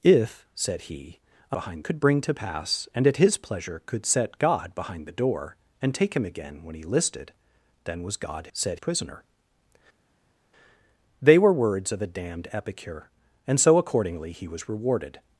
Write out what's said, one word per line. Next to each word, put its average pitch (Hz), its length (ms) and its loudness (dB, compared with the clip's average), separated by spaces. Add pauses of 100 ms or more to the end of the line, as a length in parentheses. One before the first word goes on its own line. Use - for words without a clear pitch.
If, 143 520 4
said - 280 -6
he, 76 360 -14 (320)
a 135 60 -4
behind 82 320 -8
could 151 220 -4
bring 143 220 4
to 151 100 -4
pass, 82 600 -6
and 127 140 2
at 135 100 4
his 202 200 6
pleasure 87 500 -10
could 113 180 -6
set - 340 0
God 147 360 0
behind 87 320 -8
the - 60 -14
door, 110 440 -2 (240)
and 131 140 -2
take 196 200 -2
him 123 100 0
again 78 400 -12
when 80 100 -12
he 78 80 -14
listed, 95 480 -2 (540)
then 85 180 -8
was 98 140 -8
God 76 360 -10
said - 280 -4
prisoner. - 480 -8 (2000)
They 151 180 10
were 196 140 6
words 104 400 0
of 98 80 -6
a 104 60 -2
damned 87 460 -10
Epicure, 87 580 -10 (360)
and 135 120 2
so 165 200 8
accordingly 87 540 -2
he 85 160 -12
was 82 200 -12
rewarded. 107 520 -4 (180)